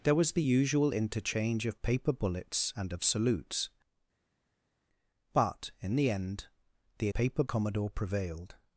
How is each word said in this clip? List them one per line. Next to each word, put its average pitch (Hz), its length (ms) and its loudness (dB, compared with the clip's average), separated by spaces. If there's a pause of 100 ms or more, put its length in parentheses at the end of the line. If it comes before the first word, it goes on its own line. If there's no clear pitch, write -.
There 147 120 4
was 160 160 4
the 165 120 0
usual 139 520 4
interchange 110 720 -2
of - 160 -6
paper 127 320 0
bullets - 600 -2
and 92 200 -6
of 87 100 -2
salutes; 107 640 0 (1700)
but, - 380 0 (100)
in 98 160 -2
the 143 120 2
end, 98 380 -4 (520)
the 104 140 0
paper 127 360 0
Commodore 104 420 -2
prevailed. 92 640 -6 (220)